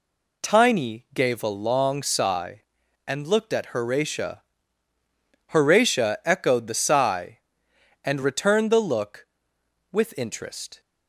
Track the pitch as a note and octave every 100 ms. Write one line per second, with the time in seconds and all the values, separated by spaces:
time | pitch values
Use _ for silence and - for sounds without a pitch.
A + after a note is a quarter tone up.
0 | _ _ _ _ - G#3+ B3 G#3 A#2+ A2
1 | _ - B2+ A#2 A2 G2+ G#2+ B2+ C3+ C#3+
2 | - - G#2 F2+ F2+ G2+ _ _ _ _
3 | - C#3 D3 A3 - A#2+ - B2+ A#2 C3+
4 | D3+ - F2 - _ _ _ _ _ _
5 | _ _ _ _ _ D#3+ C#3+ F#3+ B3 -
6 | A2 G#2 E3 F#3 D3+ B2 A2+ A2 - C#3+
7 | A#2+ F2+ F2+ A#2 _ _ _ _ _ _
8 | - C#3+ C3+ - G3+ G#3+ A3 A3+ G3+ A2+
9 | G#2 - _ _ _ _ _ _ _ F#3+
10 | A3 - A2+ - - - - - _ _